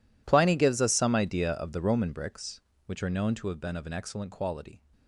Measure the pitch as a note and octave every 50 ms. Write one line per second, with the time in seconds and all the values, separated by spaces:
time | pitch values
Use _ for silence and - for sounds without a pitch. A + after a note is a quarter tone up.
0 | _ _ _ _ _ - - C#3+ E3 F3+ F3 C#3+ D3 C3+ B2 A#2+ B2+ A2+ - -
1 | B2+ A#2+ A#2 A2 G#2 E2+ F#2+ F2 E2+ E2+ E2 - E2 E2 D#2 F2 E2 G2+ A#2 A#2+
2 | G#2 E2 C#2+ - C#2+ - _ - - - - - _ _ _ _ _ - F#2+ -
3 | G2+ F2+ F2+ F#2+ G2+ A2 A#2 A2+ - G2 F2 D#2 E2 F2 F2 E2+ D2+ D#2+ E2 F2+
4 | F#2 - - G#2 G2+ F#2 - - G2 F#2 E2+ C#2+ - - - - _ _ _ _
5 | _